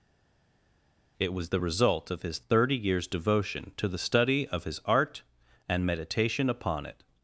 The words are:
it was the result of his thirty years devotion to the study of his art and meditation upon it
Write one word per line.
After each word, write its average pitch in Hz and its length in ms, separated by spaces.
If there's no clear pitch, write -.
it 92 140
was 87 160
the 92 140
result 87 500
of 87 120
his 85 160
thirty 120 360
years 95 320
devotion 95 720
to 107 100
the 87 120
study 131 500
of 87 160
his 78 200
art 131 380
and 90 180
meditation 110 640
upon 78 380
it - 180